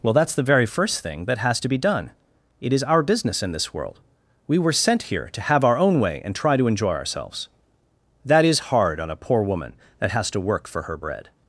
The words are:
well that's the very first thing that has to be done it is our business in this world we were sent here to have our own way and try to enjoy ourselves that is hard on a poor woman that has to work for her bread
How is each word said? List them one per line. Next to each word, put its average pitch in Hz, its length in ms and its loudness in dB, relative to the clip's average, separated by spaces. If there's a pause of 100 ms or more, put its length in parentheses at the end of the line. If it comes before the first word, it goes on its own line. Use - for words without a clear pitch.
well 113 100 2
that's 156 220 2
the 143 80 0
very 131 220 4
first 180 360 -4
thing 80 240 -8
that 123 140 -4
has 120 220 -2
to - 60 -4
be 131 100 0
done 131 340 -2 (480)
it 131 140 -2
is 135 100 0
our 156 180 4
business 156 400 -2
in 92 100 -4
this 78 220 -6
world 65 260 -8 (480)
we 156 120 2
were 165 140 2
sent 226 300 0
here 73 260 -6
to - 120 -12
have 143 220 2
our 120 140 4
own 180 220 4
way 85 240 0
and 98 120 -6
try 143 220 0
to 127 100 2
enjoy 101 260 0
ourselves 67 560 -8 (760)
that 156 220 6
is 160 240 2
hard 90 300 2
on 80 100 -6
a 78 60 -6
poor 120 260 2
woman 92 320 -4 (260)
that 107 120 -2
has 107 200 -2
to 104 80 -2
work 95 280 -2
for 82 160 -6
her 80 140 -8
bread 76 340 -10 (180)